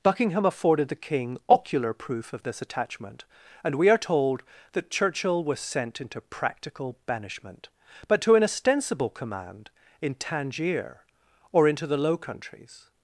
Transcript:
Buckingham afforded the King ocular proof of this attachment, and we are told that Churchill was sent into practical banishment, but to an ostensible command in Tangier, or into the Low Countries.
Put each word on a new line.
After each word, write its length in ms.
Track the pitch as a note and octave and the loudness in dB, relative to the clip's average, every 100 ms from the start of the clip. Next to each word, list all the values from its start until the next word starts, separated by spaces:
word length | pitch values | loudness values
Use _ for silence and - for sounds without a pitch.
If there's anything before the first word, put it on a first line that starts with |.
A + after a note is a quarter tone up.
Buckingham 440 | G3 F#3+ A3+ F3+ F#3+ | 2 2 0 2 0
afforded 400 | - E3+ D#3 C#3 | 2 2 2 0
the 80 | |
King 420 | C#3+ - C#3+ B2 B2+ - | -6 -4 -4 -4 -8 4
ocular 460 | B3 - D3 A#2 | 4 4 -2 -2
proof 400 | - - A#2 - | -6 -6 -6 -6
of 80 | A#2 | -10
this 180 | B2+ - | -8 -8
attachment, 640 | - - A#2 - G2 F#2 - _ - - | -8 -6 -6 -8 -14 -16 -20 _ -20 -8
and 120 | E3 | -4
we 140 | C#3 G3 | 2 4
are 100 | A3 | 4
told 420 | - D#3 C3+ C3 _ - _ | 2 2 2 -2 _ -20 _
that 180 | F3 - | -8 -6
Churchill 540 | - G3 D#3 F#3+ F3 | -2 -2 0 -2 0
was 160 | D3+ C3 | 0 -4
sent 400 | - C#3+ A#2 - | -4 -4 -4 -8
into 220 | B2+ A#2 | -12 -12
practical 760 | _ - B2+ - D3+ - C3 A#2+ | _ -4 -4 -4 -16 -10 -10 -8
banishment, 640 | - A2+ G2+ - G2 - - _ _ - - | -6 -6 -6 -14 -14 -18 -20 _ _ -20 0
but 140 | G#3 | 2
to 140 | A3 | 6
an 80 | A3+ | 6
ostensible 680 | G#3 - B3+ C#4+ - E3+ A#2+ | 6 2 2 2 0 -2 -2
command 600 | - B2 G2 F2+ G2 A2 _ _ _ | -4 -8 -8 -10 -16 -20 _ _ _
in 140 | D3 | -6
Tangier, 880 | C3 - D#3 C#3 B2+ E3+ D#3 G2+ C2 _ _ _ _ _ | -6 -6 -4 -4 -4 -2 -2 -6 -14 _ _ _ _ _
or 160 | F3 D3+ | 6 6
into 180 | C#3 | 4
the 120 | D#3+ C#3+ | -2 0
Low 180 | D3+ | 2
Countries. 720 | E3 - - - - - - _ _ | 0 -4 -12 -14 -18 -20 -20 _ _